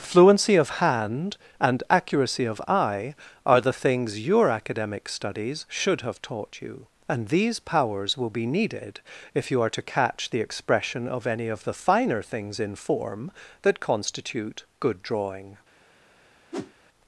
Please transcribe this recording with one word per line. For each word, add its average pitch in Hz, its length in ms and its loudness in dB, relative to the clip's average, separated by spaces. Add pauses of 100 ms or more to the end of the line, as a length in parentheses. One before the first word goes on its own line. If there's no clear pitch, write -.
Fluency 196 540 8
of 156 160 4
hand 135 680 0 (220)
and 127 280 4
accuracy 143 560 0
of 110 240 -4
eye 127 460 -2 (320)
are 127 160 6
the 127 100 2
things 123 480 0
your 180 300 2
academic 107 580 -4
studies 110 640 -8
should - 320 -2
have 113 220 -8
taught - 360 -10
you, 113 280 -14 (200)
and 117 220 -4
these 214 300 0
powers 104 580 -2
will 120 140 -4
be 117 160 -4
needed 123 520 -4 (360)
if - 160 -4
you 127 100 2
are 110 80 2
to - 140 -6
catch - 480 -2
the 117 100 -2
expression 120 680 -2
of 127 200 -6
any 113 200 -4
of 110 180 -6
the 110 80 -4
finer 185 500 2
things 104 360 -8
in 104 160 -4
form 113 540 -4 (320)
that 196 180 2
constitute 110 840 -4 (160)
good 107 240 -2
drawing. 98 560 -6 (1500)